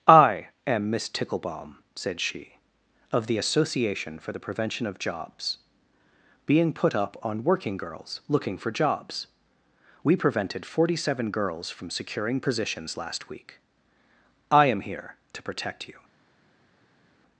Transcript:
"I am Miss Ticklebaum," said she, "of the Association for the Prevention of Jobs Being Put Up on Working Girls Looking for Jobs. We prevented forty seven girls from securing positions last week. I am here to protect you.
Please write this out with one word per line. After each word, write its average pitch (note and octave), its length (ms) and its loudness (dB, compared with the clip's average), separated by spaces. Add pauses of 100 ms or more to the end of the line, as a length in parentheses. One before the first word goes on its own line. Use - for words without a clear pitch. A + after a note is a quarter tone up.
"I B2+ 400 10 (180)
am G#2+ 240 0
Miss A2 180 -2
Ticklebaum," D#2+ 680 -6 (200)
said F2+ 240 -6
she, - 380 -8 (540)
"of A2+ 160 0
the A#2 100 2
Association A#2 800 0
for - 140 -10
the G#2 80 -8
Prevention A2 480 -4
of F#2+ 100 -6
Jobs - 640 -6 (880)
Being D#3+ 260 4
Put D#3+ 220 0
Up G2+ 260 -2
on A2 220 -4
Working C#3 340 0
Girls E2+ 500 -12
Looking C3 300 0
for A2+ 140 -4
Jobs. - 560 -4 (760)
We E3 100 6
prevented G#2+ 500 -2
forty E3 300 0
seven B2 380 -2
girls F2+ 380 -4
from F2 200 -12
securing A2+ 480 -4
positions G#2+ 580 -4
last E2+ 320 -10
week. - 300 -16 (960)
I D3 140 10
am G#2 140 0
here F2 360 -10 (160)
to - 100 -14
protect - 460 -8
you. - 100 -20 (1400)